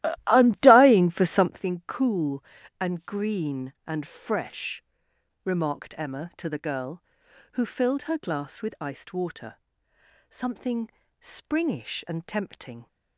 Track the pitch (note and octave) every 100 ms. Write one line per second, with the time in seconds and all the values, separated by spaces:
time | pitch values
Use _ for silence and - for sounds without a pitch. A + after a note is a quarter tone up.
0 | - - - B3 B3 G3+ C#4 A#3 C#4 G#3
1 | F3 - F3+ - F#3 - F#3 F3 - -
2 | C4 G3 D3 C#3 _ - - _ F#3 F3
3 | - G3+ G#3+ G#3 D3+ C3+ C3 _ - D#3
4 | C#3+ - - G3+ - - - - _ _
5 | _ _ _ _ - F3+ D#3 C#3+ - -
6 | D3 C3+ E3+ - E3 D3 D#3 C3+ B2+ F3
7 | _ _ _ _ _ - A#3 - B3 C#4
8 | - D#4+ - D3 C#3+ - A3 - C#3+ C#3
9 | - F3+ F3 - A2+ - _ _ _ _
10 | _ _ _ - B3+ A#3 B3 A#3 A3 _
11 | _ _ - - _ D#4 E4+ E3 - -
12 | - E3 - G#3+ G3 - - A#2 A#2+ _
13 | _